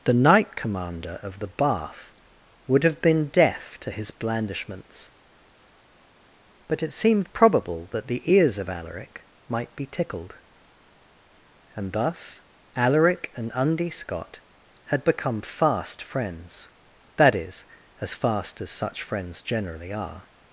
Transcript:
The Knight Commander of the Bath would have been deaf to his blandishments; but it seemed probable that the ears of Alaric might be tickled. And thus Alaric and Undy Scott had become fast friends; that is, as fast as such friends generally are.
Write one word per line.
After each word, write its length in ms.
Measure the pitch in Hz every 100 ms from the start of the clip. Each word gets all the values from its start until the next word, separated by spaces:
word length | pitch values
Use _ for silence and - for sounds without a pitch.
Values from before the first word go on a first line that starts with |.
The 100 | -
Knight 400 | 120 139 202 -
Commander 640 | - 117 95 90 85 82 90
of 160 | 101 98
the 100 | 104
Bath 640 | - 143 98 73 - - _ _ _ _ _
would 180 | - 135
have 200 | 160 151
been 240 | 165 160 147
deaf 520 | 185 143 - - -
to 100 | -
his 180 | 101 107
blandishments; 1000 | - 113 113 107 92 - 92 - - - _ _ _ _ _ _ _ _ _ _ _ _ _ _ _ -
but 140 | 160
it 100 | 156
seemed 420 | 185 214 214 180
probable 520 | - 226 151 92 82 85
that 160 | 110 127
the 160 | 123
ears 320 | - 190 156 104
of 100 | 95
Alaric 600 | 90 82 85 123 - _ _ -
might 280 | 117 120
be 100 | -
tickled. 540 | 139 - 170 90 85 - _ _ _ _ _ _ _ _ _ _ _ _ _
And 180 | - 98
thus 480 | 107 131 175 - - _ _ _
Alaric 560 | - 123 151 170 180 -
and 160 | - 117
Undy 380 | 127 143 160 170
Scott 480 | - - 85 - - _ _ _ _
had 180 | - 143
become 400 | 165 160 143 110
fast 580 | - - 156 107 - -
friends; 680 | - 135 104 85 87 - - _ _ _ _ -
that 180 | 143
is, 320 | 104 82 - - - _ _
as 160 | 107
fast 440 | - 123 107 - -
as 120 | 98
such 320 | - 107 -
friends 400 | - 107 90 87
generally 520 | - 113 95 80 87
are. 360 | 107 87 82 - _ _